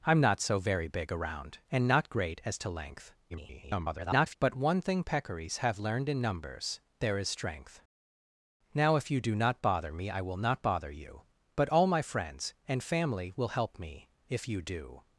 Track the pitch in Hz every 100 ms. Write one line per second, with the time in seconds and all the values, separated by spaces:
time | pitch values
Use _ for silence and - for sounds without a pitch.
0 | - 160 127 101 - 101 95 92 82 90
1 | 80 85 80 78 73 - _ 131 123 135
2 | - 117 87 82 - - 104 85 71 -
3 | - _ _ 85 73 65 - 98 80 78
4 | 85 131 156 - 131 127 143 185 185 185
5 | - 147 - 85 82 - 123 104 107 117
6 | 139 139 120 90 73 65 - - _ _
7 | 113 98 95 - 98 76 67 - _ _
8 | _ _ _ _ _ _ _ 147 151 156
9 | - 139 113 107 117 127 110 90 80 80
10 | 98 95 92 92 113 131 113 90 71 73
11 | 71 - _ _ _ - 143 160 185 170
12 | - 117 80 67 - - - 131 - 165
13 | 165 101 90 110 120 135 113 - 82 69
14 | - _ _ 123 - 101 85 85 64 64
15 | _